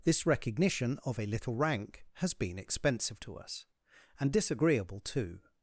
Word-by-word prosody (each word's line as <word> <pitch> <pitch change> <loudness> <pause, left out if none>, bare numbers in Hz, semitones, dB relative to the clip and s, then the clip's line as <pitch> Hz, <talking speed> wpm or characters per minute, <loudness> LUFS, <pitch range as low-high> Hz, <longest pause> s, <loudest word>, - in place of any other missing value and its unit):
This 165 -2 +4
recognition 140 - +2
of 130 -3 -3
a 105 - -2
little 115 +3 -3
rank 130 -5 -1
has 185 +1 -1
been 90 0 -4
expensive 115 +2 0
to 95 - -12
us, - - -9 0.5
and 140 0 +3
disagreeable 145 - +3
too. 100 - -4
125 Hz, 150 wpm, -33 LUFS, 105-155 Hz, 0.5 s, This